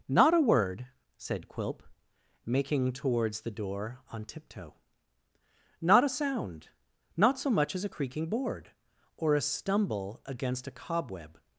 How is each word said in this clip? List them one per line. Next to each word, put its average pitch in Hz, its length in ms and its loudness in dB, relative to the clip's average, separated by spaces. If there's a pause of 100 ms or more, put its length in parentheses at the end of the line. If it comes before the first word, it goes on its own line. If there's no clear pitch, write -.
'Not 220 260 6
a 339 80 6
word,' 120 460 2 (300)
said 90 320 -6
Quilp, 113 360 -4 (640)
making 131 480 0
towards 117 480 0
the 117 100 -6
door 101 480 -6 (120)
on 110 140 -8
tiptoe. - 500 -14 (1080)
'Not 196 220 6
a 277 60 0
sound, 160 600 -4 (460)
not 240 240 4
so 277 100 -2
much 160 240 2
as 185 100 -4
a 202 60 -4
creaking 156 420 -4
board, 185 420 -4 (460)
or 151 180 2
a 147 60 2
stumble 120 840 -2
against 127 420 -4
a 135 40 -8
cobweb. 98 680 -6 (200)